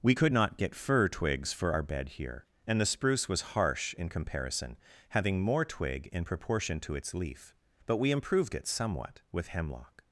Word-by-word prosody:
We 125 +2 +8
could 160 +3 +5
not 110 -6 +4
get - - -1
fir 125 -8 +4
twigs 70 -6 -1
for 90 -2 0
our 80 -1 +1
bed 70 -2 -5
here, - - -9 0.2
and 110 0 +3
the - - +4
spruce 125 +5 +3
was 90 -3 -1
harsh - - +2
in 85 -1 -6
comparison, 65 -6 -4 0.3
having 100 -3 +2
more 125 +12 +3
twig 65 - -5
in 90 -2 -3
proportion 95 -1 -1
to 75 -1 -5
its 70 - -5
leaf, 85 -7 -7 0.3
but 115 - +2
we 130 +4 +3
improved 180 +7 +2
it - - -7
somewhat 110 -7 -2
with 85 +2 -4
hemlock. 75 -10 -7
95 Hz, 190 wpm, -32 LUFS, 75-115 Hz, 0.3 s, We